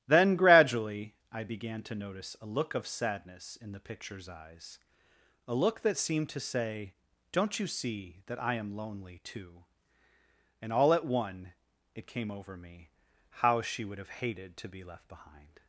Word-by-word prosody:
Then, 180 +7 +7
gradually, 120 - +7 0.2
I 110 0 -7
began 110 0 -8
to 115 - -9
notice 100 -2 -10
a - - -15
look 105 - -3
of - - -4
sadness 90 -3 -6
in 105 -3 -13
the 100 - -12
picture's 100 -3 -13
eyes; 80 -2 -16 0.7
a 120 - -4
look 215 - +1
that 215 -3 +1
seemed 155 -2 -1
to 140 - -7
say: 110 -7 -5 0.4
'Don't 200 +4 0
you 205 - -2
see 100 - -6
that 120 - -8
I 120 +1 -1
am 105 -3 -7
lonely 100 -5 -11
too?' 90 -6 -14 1.0
And 110 0 -8
all 140 +7 +6
at 170 - +1
one 95 -7 -4 0.4
it - - -14
came 115 -4 -6
over 100 -1 -12
me 85 -2 -20 0.4
how 120 -1 +3
she 115 0 -5
would 100 0 -11
have 100 - -13
hated 95 -8 -8
to - - -11
be 95 0 -15
left 85 -2 -18
behind! 75 0 -22
105 Hz, 170 wpm, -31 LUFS, 95-120 Hz, 1.0 s, Then